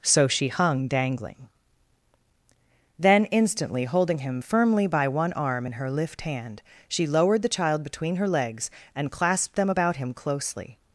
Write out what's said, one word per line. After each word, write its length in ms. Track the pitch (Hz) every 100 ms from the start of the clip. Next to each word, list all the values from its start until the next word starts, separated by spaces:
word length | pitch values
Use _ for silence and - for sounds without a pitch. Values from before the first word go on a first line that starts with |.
So 260 | - 156 135
she 200 | - 135
hung 400 | - 180 131 131
dangling. 600 | 135 131 127 104 - 123 _ _ _ _ _ _ _ _ _ _ _ _ _ _ -
Then, 280 | 185 202
instantly, 600 | 214 220 220 - 151 123
holding 340 | 123 175 180 160
him 240 | 135 127
firmly 440 | - 226 233 214
by 220 | 196 156 139
one 240 | 143 170
arm 320 | 160 143 123
in 100 | 123
her 160 | 117 135
lift 320 | 139 160 -
hand, 400 | 165 131 117 104 _ - _
she 180 | - 156
lowered 380 | 156 180 214
the 40 | 240
child 360 | - 165 156
between 320 | 143 - 160 180
her 120 | 202
legs 440 | 165 123 113 - - - 135
and 160 | 147
clasped 420 | - 175 185 -
them 160 | - 196
about 300 | 185 175 135
him 160 | 127
closely. 640 | 123 151 139 - - 95 117 _